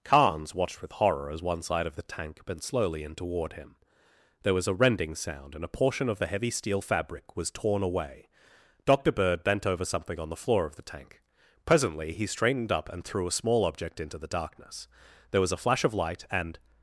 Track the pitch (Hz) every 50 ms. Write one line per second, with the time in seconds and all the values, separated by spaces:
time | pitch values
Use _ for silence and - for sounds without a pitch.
0 | _ - 139 147 139 104 80 78 78 - - 90 90 - - - - - - -
1 | 110 98 78 71 71 73 78 80 87 87 85 82 82 - 87 82 85 82 78 -
2 | - - - - 80 78 76 - - - 92 85 - - - 123 107 87 80 78
3 | 76 76 80 - 90 87 87 87 80 80 - - 71 - - _ _ _ _ _
4 | _ _ _ _ _ _ _ _ - 101 95 92 90 104 95 90 127 127 113 90
5 | 82 78 78 - - - 73 69 69 71 73 82 85 - - - 131 135 - -
6 | 139 123 104 - 98 82 95 98 117 120 - - - 107 98 98 - - 107 82
7 | 78 - 85 73 _ - _ - 82 - _ - - 110 101 101 98 90 90 90
8 | 78 69 67 - - _ _ _ _ _ - - _ _ _ _ _ - 139 -
9 | - 165 127 - 95 92 87 85 - 98 101 101 - 101 92 85 90 - - 85
10 | - - 87 80 82 78 80 - - - 117 98 82 73 - - - - - 73
11 | 67 - - - _ _ _ _ _ _ _ _ _ - 165 156 135 95 78 78
12 | 78 80 82 92 107 95 - - 113 120 139 127 117 101 87 78 - - 82 90
13 | - - - 101 90 87 - - - 113 117 117 98 82 76 - 85 82 - -
14 | 82 73 - 80 78 - - 87 80 76 - - - - - - - _ _ -
15 | - - - - _ _ - 98 95 87 90 - - 120 131 - - 139 110 98
16 | 85 82 92 - - - - 92 85 82 80 - _ _ _ _